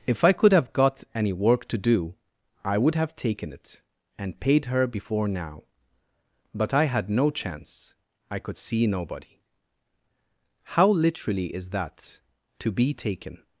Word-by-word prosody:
If 120 0 -1
I 175 +3 +9
could 210 +3 +6
have 170 -10 +4
got 135 0 +2
any 110 -3 0
work 105 +7 +2
to 115 - -2
do, 95 -5 +1 0.5
I 100 +1 0
would 150 +9 +3
have 160 0 -1
taken 105 - -4
it, - - -16 0.3
and 95 -3 -8
paid 140 +2 +3
her 130 +1 +1
before 105 -2 -3
now; 80 -6 -6 0.9
but 110 +3 -2
I 145 +3 +5
had 125 - -1
no 125 +8 +2
chance. 90 - -7 0.4
I - - -4
could - - -9
see 115 0 +2
nobody." 90 -5 -6 1.2
"How 185 +4 +5
literally 160 - 0
is 90 0 -8
that 95 -5 -7 0.4
to 115 - -1
be 125 +8 +1
taken?" 100 -5 -7
115 Hz, 155 wpm, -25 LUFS, 95-135 Hz, 1.2 s, I